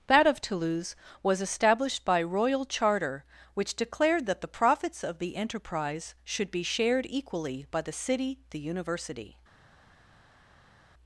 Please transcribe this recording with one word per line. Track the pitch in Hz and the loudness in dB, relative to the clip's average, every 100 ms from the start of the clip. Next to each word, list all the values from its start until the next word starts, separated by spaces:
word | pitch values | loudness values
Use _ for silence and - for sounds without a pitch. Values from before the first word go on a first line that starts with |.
| - | 6
That | 277 302 | 6 6
of | - | 2
Toulouse | - 185 165 165 170 - - - | -4 -2 0 -2 -4 -14 -20 -2
was | 196 190 | 0 0
established | 190 - 220 226 269 - | -2 4 4 4 0 -2
by | - 180 | 2 2
royal | 170 190 247 269 | 2 0 2 0
charter, | 269 - 214 208 151 135 - - - | -2 0 2 2 -2 -6 -14 -20 -8
which | - 202 | -4 -4
declared | - 226 - 311 339 | -4 -6 2 2 2
that | 214 175 | 0 -4
the | 165 | -6
profits | - 233 302 339 - | 2 4 4 -2 -6
of | 156 170 | -8 -6
the | 175 | -6
enterprise | 170 220 220 - 165 147 156 - - | -4 -6 -6 -6 -4 -4 -6 -10 -16
should | - - 196 | -8 -4 -2
be | 175 | -4
shared | 175 - 226 254 254 | -4 0 2 2 0
equally | 269 - 175 156 131 143 | -6 -4 -6 -4 -6 -4
by | 160 | -4
the | 156 | -4
city | - - 254 262 262 _ | -6 -2 0 -2 -6 _
the | 156 | -8
University. | 147 180 165 170 - 123 101 - _ - - - - - - - - - - - - - _ - | -6 -4 -4 -6 -6 -10 -12 -18 _ -20 -20 -20 -20 -20 -20 -20 -20 -20 -20 -20 -20 -20 _ -20